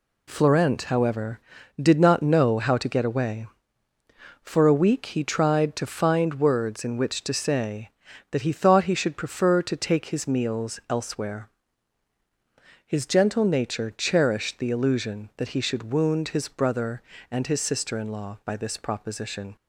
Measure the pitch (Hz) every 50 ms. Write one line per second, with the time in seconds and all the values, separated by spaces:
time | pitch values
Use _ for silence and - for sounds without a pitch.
0 | _ _ _ _ _ - - - 151 143 139 160 175 147 127 117 - - 127 123
1 | 120 117 113 110 107 110 113 - _ _ - - - _ _ - 139 156 160 147
2 | 175 170 175 - 151 147 160 160 135 117 113 110 110 127 127 123 - 127 - 131
3 | 120 117 113 131 127 113 107 110 113 110 _ _ _ _ _ _ _ _ _ _
4 | _ _ _ _ - - - _ _ - - 160 156 151 147 143 175 202 247 262
5 | - - - 160 143 - - - 160 151 151 156 156 151 - - 151 - - -
6 | 170 160 160 165 165 165 147 135 147 147 131 117 113 110 107 - - 120 120 120
7 | 131 123 - - _ - 135 - - - 147 131 117 107 104 104 117 - _ _
8 | _ - - - _ _ - 143 135 165 147 - - 190 185 190 180 185 185 -
9 | - 170 151 - - 147 - - 190 180 175 175 175 - 165 143 - - 170 156
10 | - - - 156 - 143 135 127 120 117 113 113 113 113 - - _ - 123 117
11 | 113 - - - 107 104 104 107 110 _ _ _ _ _ _ _ _ _ _ _
12 | _ _ _ _ _ _ _ _ _ _ _ _ _ - - _ _ _ - 151
13 | 131 - - 185 196 214 - 233 220 196 160 131 120 - - - 113 110 - -
14 | - - - 175 151 127 107 107 - - - _ 127 120 120 120 127 135 131 120
15 | 107 113 104 104 104 107 _ - 123 - - 139 123 - - 117 113 110 127 156
16 | 160 156 156 160 156 - - 156 - - _ - 135 127 120 120 117 117 117 123
17 | _ _ - - - _ 120 127 127 - 156 139 - - 139 - - - 117 110
18 | 110 107 107 104 104 101 101 - _ - 107 107 113 110 - - - - 110 104
19 | _ 110 107 - 110 - - 101 101 98 101 _ _